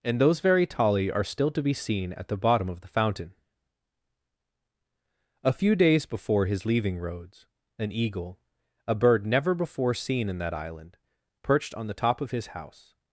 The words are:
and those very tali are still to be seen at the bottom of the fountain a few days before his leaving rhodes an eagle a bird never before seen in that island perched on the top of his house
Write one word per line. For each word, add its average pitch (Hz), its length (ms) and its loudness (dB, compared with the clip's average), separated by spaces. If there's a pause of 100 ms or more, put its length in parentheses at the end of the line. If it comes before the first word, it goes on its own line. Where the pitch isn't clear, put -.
and 120 160 -2
those 156 200 4
very 185 260 4
tali 101 460 2
are 104 120 0
still 143 280 -2
to 147 100 -2
be 143 120 0
seen 95 400 -4
at - 140 -10
the 104 100 -4
bottom 98 320 2
of 87 120 -10
the - 60 -20
fountain 101 460 -2 (2000)
a 131 100 2
few 208 220 2
days 160 300 4
before 104 400 2
his 98 200 -2
leaving 107 320 0
rhodes 87 500 -10 (300)
an 107 140 -4
eagle 98 480 -4 (480)
a 117 80 0
bird 110 300 4
never 143 280 0
before 147 400 -2
seen 120 360 -4
in 92 100 -6
that 85 140 -4
island 80 440 -10 (460)
perched - 320 0
on 110 120 -8
the 107 60 -8
top 117 280 0
of 131 100 -8
his 117 180 -6
house - 480 -16 (180)